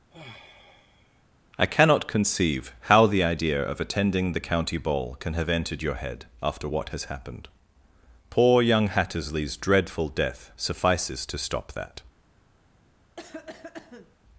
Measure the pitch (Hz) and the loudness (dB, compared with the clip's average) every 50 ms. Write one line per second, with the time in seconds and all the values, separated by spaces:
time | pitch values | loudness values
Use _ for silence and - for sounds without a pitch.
0 | _ _ _ 160 156 123 107 98 - - - - - - - _ _ _ _ _ | _ _ _ -20 -20 -20 -20 -20 -20 -20 -20 -20 -20 -20 -20 _ _ _ _ _
1 | _ _ _ _ _ _ _ _ _ _ - - 95 - - - 156 160 147 104 | _ _ _ _ _ _ _ _ _ _ -2 -2 -2 0 4 4 6 6 6 2
2 | - - - 107 101 - - - 92 82 71 64 - - - - - - 104 110 | 2 -2 0 0 0 0 0 2 2 2 2 -2 -6 -10 -18 -16 2 6 8 8
3 | 113 104 101 95 85 85 85 76 82 80 71 71 69 - 73 - 80 - - 104 | 8 6 6 2 2 2 0 0 0 0 0 0 -2 -4 -4 -6 -6 -4 -2 0
4 | 101 101 90 92 92 90 82 - - - 87 85 82 - 85 80 - 80 76 69 | 0 2 2 2 0 0 -2 -4 -4 -2 -2 -2 0 -2 -4 -4 -2 0 -2 0
5 | 64 60 65 - - 80 78 82 80 80 85 82 82 - 82 76 78 76 67 - | -2 -6 -10 -8 -6 -4 -2 -2 0 0 0 -2 -2 -4 -6 -4 -4 -4 -4 -4
6 | 73 64 60 - - - - - 69 73 - - - 73 73 76 - - - 76 | -6 -8 -8 -10 -14 -20 -12 -4 -4 -4 -4 -4 -8 -4 -4 -4 -4 -6 -8 -10
7 | - - 73 69 - - 60 - - - _ _ _ _ _ _ _ _ _ _ | -8 -8 -10 -10 -10 -12 -14 -14 -16 -20 _ _ _ _ _ _ _ _ _ _
8 | _ - - - _ _ - 117 123 123 123 123 120 117 113 110 107 98 - 101 | _ -20 -20 -20 _ _ 2 4 6 6 6 6 6 4 4 4 2 2 2 0
9 | 87 - - 85 73 73 78 78 76 69 - - - 92 98 95 90 - - - | -2 0 -4 -6 -6 -2 -4 -4 -4 -4 -6 -6 2 4 4 4 4 0 -4 -4
10 | 80 76 71 - 73 65 - - - - - - - - 87 - - 90 90 87 | -4 -4 0 -2 -2 -2 -2 -8 -20 -20 -14 -10 -6 -6 -4 0 2 2 2 2
11 | - - 67 - - - - 76 - - - 60 - - - - 50 50 - - | -2 -6 -8 -10 -10 -10 -8 -8 -6 -6 -6 -6 -6 -8 -10 -10 -10 -10 -14 -20
12 | - - _ _ _ _ _ _ _ _ _ _ _ _ _ _ _ _ _ _ | -20 -20 _ _ _ _ _ _ _ _ _ _ _ _ _ _ _ _ _ _
13 | _ _ _ 359 - - - 320 - 330 - - - 330 _ 330 - - 240 226 | _ _ _ -20 -18 -16 -18 -16 -16 -16 -18 -16 -18 -16 _ -18 -18 -18 -20 -20
14 | 175 _ _ _ _ _ - | -20 _ _ _ _ _ -20